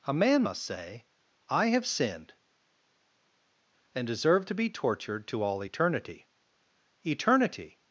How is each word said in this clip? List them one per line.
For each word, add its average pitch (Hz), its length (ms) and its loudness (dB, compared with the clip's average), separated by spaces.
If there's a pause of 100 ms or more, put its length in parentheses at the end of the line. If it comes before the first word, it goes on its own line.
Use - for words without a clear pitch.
A 139 100 -2
man 247 280 4
must 98 220 -2
say, 90 440 -10 (420)
'I 170 180 2
have 240 180 2
sinned, 87 480 -4 (1600)
and 123 140 -2
deserve 156 380 2
to 190 100 -6
be 226 140 -2
tortured 107 580 -4
to 110 160 -4
all 98 220 -2
eternity 107 640 -2 (800)
eternity. 175 720 0 (120)